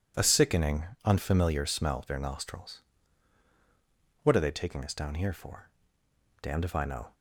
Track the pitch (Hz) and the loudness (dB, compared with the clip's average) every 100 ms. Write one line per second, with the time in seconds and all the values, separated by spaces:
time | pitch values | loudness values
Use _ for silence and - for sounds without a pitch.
0 | _ - 117 - 147 90 76 76 82 - | _ 0 4 6 4 4 2 0 -4 -4
1 | - 98 - 92 85 73 71 - 78 64 | 2 2 4 4 4 0 -2 -2 -2 -2
2 | - 69 69 67 - - - - _ _ | -6 -4 -4 -6 -10 -14 -16 -20 _ _
3 | _ _ _ _ _ _ _ _ _ _ | _ _ _ _ _ _ _ _ _ _
4 | _ _ 151 120 73 - - 71 65 - | _ _ 2 4 2 -2 -6 -6 -8 -8
5 | 78 76 98 - 69 - - _ _ _ | -6 -4 -4 -4 -12 -18 -20 _ _ _
6 | _ _ _ _ 73 76 87 80 71 64 | _ _ _ _ -6 -4 -2 -2 -4 -6
7 | - _ | -12 _